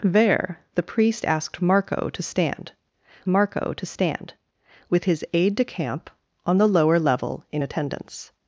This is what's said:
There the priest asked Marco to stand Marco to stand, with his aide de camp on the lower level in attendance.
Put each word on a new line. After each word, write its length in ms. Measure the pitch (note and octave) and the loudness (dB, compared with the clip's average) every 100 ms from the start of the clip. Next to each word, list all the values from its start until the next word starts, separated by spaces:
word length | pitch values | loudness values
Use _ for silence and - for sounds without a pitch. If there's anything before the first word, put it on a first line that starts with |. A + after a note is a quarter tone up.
There 580 | G3 G3 A3+ D3 - E3+ _ | 4 4 4 2 -2 -8 _
the 100 | - | -6
priest 420 | - - A3 A3 | -2 2 2 2
asked 360 | - D#3 - - | -2 -2 -4 -2
Marco 480 | F3 G3 F#3+ - - | 2 2 2 -4 -4
to 140 | - | -6
stand 480 | - - D#3 - - _ _ _ _ - - | -6 -2 -2 -4 -12 _ _ _ _ -10 0
Marco 460 | F#3+ G3+ - - | 0 0 -2 -4
to 140 | - - | -6 -10
stand, 460 | - F3+ - - - _ _ _ - _ | -2 -2 -2 -10 -20 _ _ _ -20 _
with 160 | F3 | 0
his 200 | F#3 D#3+ - | 2 -2 0
aide 220 | E3+ F#3 G#3 | 2 2 2
de 80 | |
camp 440 | B3 - C3+ C3+ - _ _ _ - | -2 -2 -4 -6 -10 _ _ _ 0
on 100 | F#3 | 4
the 120 | G#3+ | 4
lower 300 | F#3 D#3 E3+ | 4 4 4
level 460 | D3+ B2+ B2 C3+ _ | 2 0 -2 -6 _
in 100 | D3+ | -6
attendance. 680 | C#3 - C#3+ - - - - _ | -4 -4 -4 -6 -10 -16 -18 _